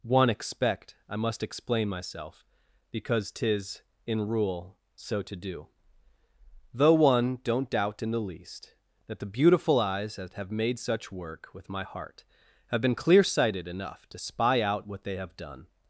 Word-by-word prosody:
One 130 +1 +5
expect 110 - -2
I 105 - -7
must 115 +1 -2
explain 115 -3 -2
myself, 90 -3 -8 0.5
because 110 -2 -2
'tis 105 -5 -2 0.2
In 110 -2 -1
rule 95 -4 -2 0.2
so 105 - -4
to 100 +2 -10
do; 95 0 -9 1.1
though 145 +6 +7
one 130 -5 +5
don't 125 +1 0
doubt 105 -2 -1
in 110 0 -2
the 115 0 -1
least 95 -6 -11 0.3
that - - -9
the - - -7
beautiful 155 - +5
eyes 105 0 -2
that 95 -1 -11
have 100 0 -8
made 115 +3 -1
such 115 -3 -4
work 85 -4 -11
with - - -17
my - - -5
heart - - -11 0.4
have 120 -2 -1
been 125 -2 +3
clear 190 +4 +8
sighted 95 - +1
enough 95 +2 -9
to - - -15
spy 125 -1 +2
out 105 -1 0
what 100 -1 -11
they 100 -1 -5
have 95 -1 -9
done. 70 -6 -13
105 Hz, 165 wpm, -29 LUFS, 95-120 Hz, 1.1 s, clear